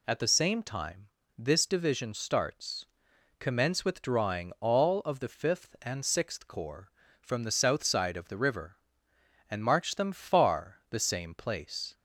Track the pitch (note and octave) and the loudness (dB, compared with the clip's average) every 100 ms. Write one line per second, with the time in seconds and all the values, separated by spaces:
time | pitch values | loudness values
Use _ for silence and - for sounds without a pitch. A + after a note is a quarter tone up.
0 | - A#2 A#2 - E3 A3+ - G2+ D#2 F#2+ | -2 -2 2 4 4 0 -4 -6 -6 -8
1 | G#2 _ _ - A#2+ E3 - F#3 E3 B2+ | -20 _ _ -6 2 2 2 0 0 0
2 | A#2 G2+ - B2+ D#2 _ - - - _ | -4 -8 0 0 0 _ -12 -12 -14 _
3 | _ _ _ _ C#3+ B2 D3 - - - | _ _ _ _ -2 2 2 2 -2 -4
4 | - A#2+ G2+ F2+ F2 - A2+ B2 D#3+ F#3+ | 0 2 2 0 -6 -4 2 4 4 2
5 | D#3+ C3+ B2 - D3+ F3 - - A#2+ C3+ | -2 -6 -8 -2 -2 -2 -6 -12 -8 -4
6 | C3+ - D#3+ - - - D2+ D2 F#2+ _ | 0 0 -2 -8 -10 -8 -8 -10 -16 _
7 | _ _ - B2 A2+ - B2+ D3+ - G#2 | _ _ -4 -4 0 2 4 4 2 0
8 | F2+ F2 - G2 C#3 G#2+ D#2+ - _ _ | 0 -4 -8 -2 -2 -2 -10 -16 _ _
9 | _ _ _ _ _ G#2+ A2 D#3 - - | _ _ _ _ _ -4 2 2 2 -2
10 | G3 F#3 - F3+ A#2 D#2+ - - _ A2+ | -4 -4 2 6 6 4 -4 -20 _ -2
11 | - F2+ E2+ E2 - F#2+ - - - - | 0 -2 -6 -8 -6 -6 -6 -8 -10 -10